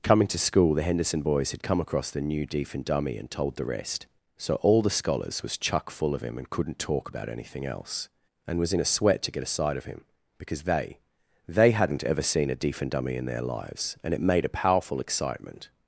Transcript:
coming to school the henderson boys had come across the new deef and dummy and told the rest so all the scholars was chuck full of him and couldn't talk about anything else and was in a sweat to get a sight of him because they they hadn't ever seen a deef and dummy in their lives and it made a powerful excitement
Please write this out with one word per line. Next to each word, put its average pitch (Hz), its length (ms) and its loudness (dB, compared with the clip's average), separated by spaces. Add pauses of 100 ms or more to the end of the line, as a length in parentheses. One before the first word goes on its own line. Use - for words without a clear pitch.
coming 107 260 8
to 87 100 -2
school 85 340 4
the 73 80 2
henderson 82 400 0
boys 71 300 0
had - 120 -10
come 90 200 0
across 73 280 -4
the 71 120 -4
new 76 260 -2
deef 73 260 -4
and 67 120 -8
dummy 71 320 -2
and 52 120 -10
told 71 280 -4
the 65 80 -6
rest 58 420 -6 (300)
so - 260 -2
all 110 180 8
the 104 80 2
scholars 53 540 -2
was - 140 -6
chuck - 340 -2
full 73 240 0
of 62 60 -6
him 60 180 -6
and 65 100 -10
couldn't 78 300 -4
talk - 300 -4
about 53 180 -8
anything 58 380 -8
else 50 420 -8 (400)
and 85 140 0
was 85 120 2
in 90 60 2
a 80 60 2
sweat - 380 2
to - 80 -4
get 65 120 -4
a - 100 -6
sight 73 220 0
of 65 120 -8
him - 180 -12 (340)
because 76 240 -6
they 80 360 -2 (500)
they 110 220 8
hadn't 87 340 2
ever 71 180 2
seen 73 260 2
a 64 60 0
deef 69 260 -2
and 67 100 -2
dummy 65 260 -2
in 62 80 -4
their 60 160 -4
lives 58 600 -6
and 82 140 -2
it - 60 -4
made 87 240 4
a - 100 -4
powerful 92 460 2
excitement - 680 -6 (180)